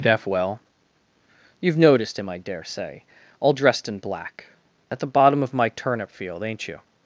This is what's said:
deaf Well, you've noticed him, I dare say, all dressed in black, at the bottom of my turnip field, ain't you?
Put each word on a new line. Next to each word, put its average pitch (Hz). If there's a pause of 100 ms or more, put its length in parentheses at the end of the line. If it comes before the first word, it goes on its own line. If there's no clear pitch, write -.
deaf 113
Well, 95 (1000)
you've 170
noticed 143
him, 98
I 90
dare 92
say, - (360)
all 147
dressed 131
in 104
black, 90 (440)
at 127
the -
bottom 139
of 127
my 123
turnip 113
field, 90
ain't 110
you? 80 (280)